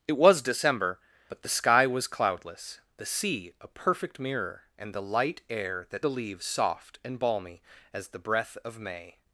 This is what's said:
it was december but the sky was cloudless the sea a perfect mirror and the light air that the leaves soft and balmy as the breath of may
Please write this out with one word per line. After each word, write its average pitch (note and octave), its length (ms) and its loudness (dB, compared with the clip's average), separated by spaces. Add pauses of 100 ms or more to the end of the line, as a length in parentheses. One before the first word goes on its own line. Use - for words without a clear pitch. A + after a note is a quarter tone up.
it D3+ 100 0
was E3+ 240 8
december A#2+ 580 0 (300)
but - 120 -14
the - 80 -10
sky B2+ 380 6
was B2+ 200 -2
cloudless - 760 -4 (160)
the G#2+ 80 -12
sea G#2+ 560 -4
a - 60 -18
perfect - 520 -2
mirror A2+ 440 -4 (140)
and G#2 160 -12
the G2+ 80 -4
light A2+ 480 0
air F#2 400 -4
that - 160 -6
the D#3 80 0
leaves A2+ 360 -6
soft - 580 -2
and B2 160 -8
balmy G2 420 -2 (320)
as G2 160 -8
the - 100 -14
breath A2 440 -2
of A2+ 160 -10
may F2+ 380 -12 (160)